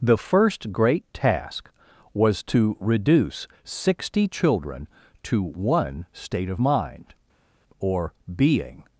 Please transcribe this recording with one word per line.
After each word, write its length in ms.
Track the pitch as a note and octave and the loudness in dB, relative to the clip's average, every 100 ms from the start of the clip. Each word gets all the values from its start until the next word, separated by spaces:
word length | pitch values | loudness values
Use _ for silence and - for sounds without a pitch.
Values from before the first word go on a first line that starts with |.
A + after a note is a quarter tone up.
The 160 | A#2 A2+ | 4 2
first 540 | - F#3+ G#3+ - A2 | 4 4 4 0 -8
great 340 | F#2+ A2+ D#3 _ | 0 2 2 _
task 560 | - C3 D#2+ - - - _ _ _ _ | -2 0 0 -4 -16 -16 _ _ _ _
was 280 | G2+ A2 G2+ | 2 2 2
to 320 | - B2 G#2+ - | 0 2 2 0
reduce 680 | G2 A2+ G2+ D#3+ D#2+ - - _ | -2 0 4 2 2 -6 -16 _
sixty 640 | - - - F#3 - G#3 G3+ | -16 -4 -2 -2 -4 -2 -2
children 600 | - E3 G#2 C#2+ C2+ D#2+ _ _ _ | 0 0 0 -2 -10 -14 _ _ _
to 200 | - A2+ | -2 -2
one 640 | F2 E2 G2+ E3 D#2 C#2 F2 | -2 -4 -2 0 -2 -8 -14
state 340 | - - F#2 F#2 | -16 -8 -6 -4
of 140 | F#2 | -2
mind, 560 | B2+ C#3 C#2+ - - - _ _ _ _ _ _ | 0 0 -2 -12 -20 -20 _ _ _ _ _ _
or 320 | G2 F#2 E2 _ - | -2 -2 -4 _ -14
being. 520 | F2+ C#3+ B2 B1+ B1 - | 0 2 2 -4 -14 -20